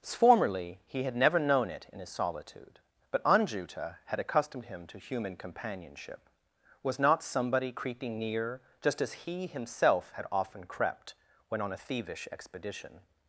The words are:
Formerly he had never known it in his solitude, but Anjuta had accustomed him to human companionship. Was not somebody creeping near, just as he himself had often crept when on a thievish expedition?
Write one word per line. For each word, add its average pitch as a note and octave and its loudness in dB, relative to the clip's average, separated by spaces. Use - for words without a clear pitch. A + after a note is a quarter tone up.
Formerly G2+ 4
he C3 -4
had B2+ -2
never D3 6
known C#3 4
it - -10
in - -12
his F#2 -10
solitude, - -6
but - 0
Anjuta A2+ 2
had - -4
accustomed - 0
him F2 -10
to G2 -18
human G#2 -6
companionship. F2+ -12
Was C3 -2
not D3 6
somebody B2+ 0
creeping A#2+ -6
near, A2+ -4
just C#3+ 2
as C3 -2
he F3+ -8
himself A#2+ 2
had - -10
often F#2+ -2
crept - -4
when G#2+ -4
on G2+ -4
a F#2+ -6
thievish F#2+ -8
expedition? - -12